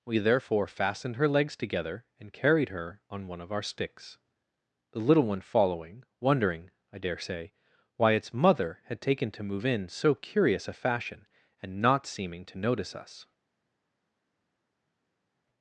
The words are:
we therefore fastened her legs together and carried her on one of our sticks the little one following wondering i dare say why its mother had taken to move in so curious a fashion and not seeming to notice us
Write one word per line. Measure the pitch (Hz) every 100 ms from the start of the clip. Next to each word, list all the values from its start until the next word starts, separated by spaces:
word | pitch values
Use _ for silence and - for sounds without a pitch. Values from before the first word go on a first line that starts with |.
we | - 110
therefore | 104 131 - -
fastened | 92 - 98 107 127 117
her | 151
legs | 143 147
together | - 107 95 80 101 _ _
and | 104
carried | - 139 160 117
her | 95 85 101 _
on | 101 95
one | 87
of | 87
our | 104
sticks | - - 87 - - - _ _ _ _ _ _ _
the | 117
little | 113 160
one | 113 98
following | - 117 95 85 82 110 - _
wondering | 127 143 101 82 90 _ _
i | 98
dare | 92 82
say | - 87 85 _ _ _ _ -
why | 113
its | 110 -
mother | 117 180 147 85 -
had | _ 120
taken | - 135 113
to | -
move | 104 101
in | 123 117 90
so | - 156
curious | 139 - 214 160 90 -
a |
fashion | - 127 120 - - _ _ _ _
and | 95 95
not | 117 135 -
seeming | - 92 85 90
to | 95
notice | 110 120 90
us | - - - - _ _ _ _ _ _ _ _ _ _ _ _ _ _ _ _ _ _ _ _ _ _ _